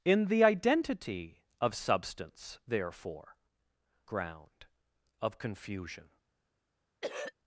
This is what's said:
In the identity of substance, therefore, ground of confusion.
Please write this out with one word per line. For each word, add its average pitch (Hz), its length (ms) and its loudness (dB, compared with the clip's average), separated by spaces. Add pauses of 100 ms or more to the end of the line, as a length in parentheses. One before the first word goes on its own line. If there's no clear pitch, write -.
In 202 220 4
the 220 180 6
identity 214 1000 2 (160)
of 117 160 2
substance, - 920 -2
therefore, 87 680 -6 (680)
ground 82 640 -6 (540)
of 113 180 -2
confusion. 95 720 -10 (1300)